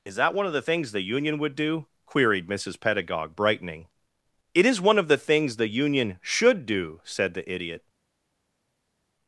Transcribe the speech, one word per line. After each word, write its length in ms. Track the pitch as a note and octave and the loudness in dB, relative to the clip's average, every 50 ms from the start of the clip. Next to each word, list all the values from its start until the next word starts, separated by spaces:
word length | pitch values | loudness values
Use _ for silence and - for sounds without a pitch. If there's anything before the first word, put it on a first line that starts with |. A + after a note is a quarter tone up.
| _ | _
"Is 120 | G2+ F#2 | -8 -2
that 180 | G#2+ C#3 E3 E3+ | 0 0 0 2
one 140 | G3 G3+ | -2 -4
of 60 | F#3 D3+ | -2 -2
the 100 | C3+ | -2
things 320 | A#2 - E3 E3+ D#3 A#2 | 0 0 -2 -2 -2 -4
the 80 | G2+ G2+ | -4 -6
union 380 | F#2+ F#2+ A#2+ C#3 D3 D#3 D3+ D3 | -4 -2 -4 -2 -2 -2 -2 -2
would 180 | D3+ D3+ C3+ | -4 -6 -4
do?" 300 | C#3+ D3+ D3+ D#3+ D#3+ D3 _ _ _ _ | -4 -2 -2 -2 -4 -6 _ _ _ _
queried 420 | _ - D3 B2+ A2 G2+ F#2+ E2+ | _ 2 2 4 4 2 0 -2
Missus 300 | F2 G2+ G2 - G2+ F2 | -4 -6 -6 -6 -8 -10
Pedagog, 600 | - - A2+ G#2 G2+ F2 F2 F2+ E2 D#2 D#2 D#2+ | -2 0 0 0 0 -2 -4 -4 -4 -4 -6 -4
brightening. 520 | - G#2 G#2+ G#2+ - F2+ F2 D#2+ D#2+ D#2+ _ _ _ _ _ _ _ _ _ _ _ _ _ _ | 0 2 2 2 0 -4 -12 -12 -12 -16 _ _ _ _ _ _ _ _ _ _ _ _ _ _
"It 100 | E3+ F#3+ | 4 4
is 160 | B3+ C4 F#3+ | 4 4 4
one 200 | F3 G#3 G#3+ G#3 | 4 4 4 4
of 80 | F3+ | 4
the 100 | D3 D3 | 4 2
things 380 | C3 - - D3+ D3+ D#3 C3+ A2 | 2 4 2 2 2 2 0 0
the 140 | A2 A#2 G#2+ | -2 -2 0
union 500 | G#2 B2 D3 D3 C#3+ C3+ B2 G#2 F#2 F2+ | 0 0 0 2 2 0 0 -2 -4 -8
should 460 | - - - - G#3+ B3 B3+ F#3 B2+ | -8 -6 -2 4 4 4 4 2 -2
do," 340 | G#2+ G#2+ F#2+ F2 D#2+ D#2+ - _ | -2 -2 -2 -2 -4 -8 -16 _
said 300 | - - - G2 F#2+ E2+ | -10 -2 -2 -2 -2 -2
the 180 | F#2+ - - | -6 -8 -6
Idiot. 320 | F#2 F2+ F2 E2+ E2 D#2 _ _ _ _ _ _ _ _ _ _ _ _ _ _ _ _ _ _ _ _ _ _ _ _ _ _ _ _ _ | -8 -6 -6 -8 -10 -12 _ _ _ _ _ _ _ _ _ _ _ _ _ _ _ _ _ _ _ _ _ _ _ _ _ _ _ _ _